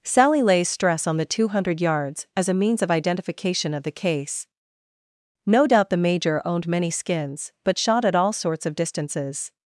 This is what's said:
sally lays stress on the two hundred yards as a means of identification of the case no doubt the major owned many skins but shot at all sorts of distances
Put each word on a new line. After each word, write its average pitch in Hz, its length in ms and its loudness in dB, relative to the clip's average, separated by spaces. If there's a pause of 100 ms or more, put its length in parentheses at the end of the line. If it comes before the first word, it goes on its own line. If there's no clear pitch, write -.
sally 285 380 4
lays 185 260 4
stress 170 380 0
on 160 120 0
the 160 80 0
two 220 240 0
hundred 185 300 -2
yards 156 460 -2 (100)
as 185 140 0
a 185 40 2
means 208 280 2
of 185 80 0
identification 170 840 -2
of 143 100 -6
the 151 80 -4
case 147 560 -4 (1000)
no 240 220 4
doubt 220 240 4
the 180 80 0
major 175 480 0
owned 175 220 -2
many 170 220 -2
skins 151 600 -6 (140)
but 185 120 0
shot 226 280 0
at 180 100 2
all 190 160 2
sorts 165 340 -4
of 156 100 -4
distances 147 760 -6 (160)